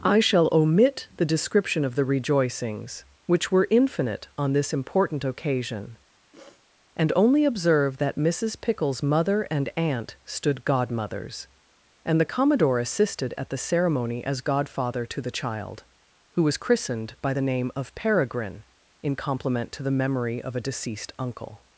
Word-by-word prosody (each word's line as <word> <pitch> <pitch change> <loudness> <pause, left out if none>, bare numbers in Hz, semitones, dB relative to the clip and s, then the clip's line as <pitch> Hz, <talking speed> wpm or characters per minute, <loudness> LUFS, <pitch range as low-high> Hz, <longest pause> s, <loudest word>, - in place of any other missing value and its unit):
I 210 - +6
shall 185 -7 +5
omit 165 - +4
the 175 - +2
description 160 0 +1
of 130 - -3
the 140 +2 +1
rejoicings, 130 - -1 0.2
which 175 +1 +2
were 185 0 +5
infinite 220 - +2
on 140 -1 -1
this 145 +2 +1
important 150 +1 0
occasion, 125 -6 -4 1.0
and 160 -2 +2
only 260 +10 +6
observe 165 - +2
that 145 -1 -1
Missus 170 +9 0
Pickle's 150 - -2
mother 165 +9 +2
and 145 -7 -2
aunt 145 -9 -2
stood 140 -4 -2
godmothers, 120 -5 -3 0.6
and 160 0 +2
the 160 - +2
commodore 255 - +3
assisted 130 - -1
at 135 - -7
the 135 - -3
ceremony 130 -7 0
as 135 -1 -2
godfather 130 -4 -2
to 140 - -6
the 125 -1 -6
child, 115 - -6 0.5
who 175 - +1
was 150 -2 +2
christened 125 - -1
by 135 -1 -1
the 135 0 -1
name 125 -1 -1
of 135 -3 -6
Peregrine, 120 - -1 0.4
in 145 -2 -1
compliment 130 -4 -3
to 140 - -8
the 135 - -1
memory 130 -3 -1
of 130 -1 -8
a 125 - -2
deceased 120 -3 -6
uncle. 120 -4 -9
140 Hz, 150 wpm, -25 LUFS, 125-165 Hz, 1.0 s, I